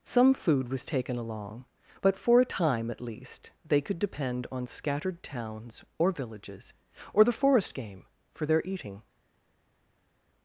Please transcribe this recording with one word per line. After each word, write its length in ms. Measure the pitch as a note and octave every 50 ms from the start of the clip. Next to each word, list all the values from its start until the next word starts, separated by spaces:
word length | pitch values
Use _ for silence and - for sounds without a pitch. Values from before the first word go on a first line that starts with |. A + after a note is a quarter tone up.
| _
Some 300 | - - A#3+ B3+ C4+ C4
food 360 | - - E3+ D3 C3 B2+ A#2+
was 140 | C3 C3 -
taken 340 | - - C3 B2 - B2
along, 480 | A#2+ A#2 A2+ A2 G#2+ G#2 G2+ G#2 B2 B2+ _ _ _ _ _ - -
but 160 | - G3 F#3+
for 220 | - - A#3+ A#3+ B3
a 60 | B3+
time, 440 | B3 - - F3 D3+ B2 A2+ A2+ A2+
at 120 | - -
least, 500 | B2 A#2+ A2 - B2+ - - - - - _ _ _
they 160 | D3+ D#3 D3
could 160 | C#3+ - F#3
depend 480 | E3 G3+ F#3 - - C#3+ B2+ B2 B2+ B2 -
on 160 | B2+ B2+ B2
scattered 560 | B2 - - - D3 C#3+ D3 - F#3+ F3 E3 -
towns 600 | - D3 B2+ A2+ A2 A2 A2 A2+ A#2+ - - - _ _
or 140 | _ E3 F#3+
villages, 640 | F3 - B2+ A2+ A2+ G2+ - - G2 F#2+ - - - _ _ _ _ - - - -
or 100 | G#3 G#3+
the 100 | A#3 A#3
forest 400 | - - C#4 C#4 A3+ F3 - -
game, 320 | C#3 A#2 G#2 G2 F#2 - _ _ _ _ _
for 140 | _ - D#3
their 160 | C#3+ D#3 - -
eating. 380 | F#3 F#3+ - - G#2 G2 G#2 _ _ _ _ _ _ _ _ _ _ _ _ _ _ _ _ _ _ _ _ _ _ _ _ _ _ _ _